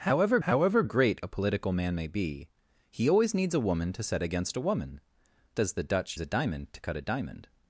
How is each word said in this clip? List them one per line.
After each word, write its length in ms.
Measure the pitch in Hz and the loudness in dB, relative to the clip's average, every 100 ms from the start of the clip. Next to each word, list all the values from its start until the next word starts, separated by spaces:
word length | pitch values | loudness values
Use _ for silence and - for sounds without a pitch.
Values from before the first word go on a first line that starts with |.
However 380 | - 143 208 240 | 2 2 4 2
however 400 | - 127 185 226 | 4 2 4 2
great 360 | 131 117 123 - | 2 4 4 2
a 60 | 90 | -4
political 440 | - 98 98 98 | 0 0 2 0
man 220 | 90 90 | 0 0
may 120 | 85 80 | -2 -4
be, 440 | 101 85 69 69 _ _ _ _ | -2 -2 -4 -12 _ _ _ _
he 180 | - 120 | 0 4
always 240 | 196 226 | 4 2
needs 220 | 185 185 | 0 0
a 60 | 160 | 0
woman 340 | 107 82 85 | 2 0 -2
to 80 | 90 | -4
set 200 | 107 85 | -4 -2
against 360 | 85 87 90 127 | 0 -2 -2 -4
a 20 | |
woman, 400 | 160 175 71 71 _ _ _ _ _ - | -2 -2 -4 -12 _ _ _ _ _ -2
as 140 | 101 | -2
the 100 | - | -2
Dutch 360 | 76 95 - - | -2 -2 -2 -8
a 60 | |
diamond 480 | 76 110 143 71 73 | -4 -2 -2 -4 -8
to 80 | - | -10
cut 160 | - 76 | -8 -6
a 60 | |
diamond. 460 | 69 127 80 50 - _ | -4 -4 -6 -10 -18 _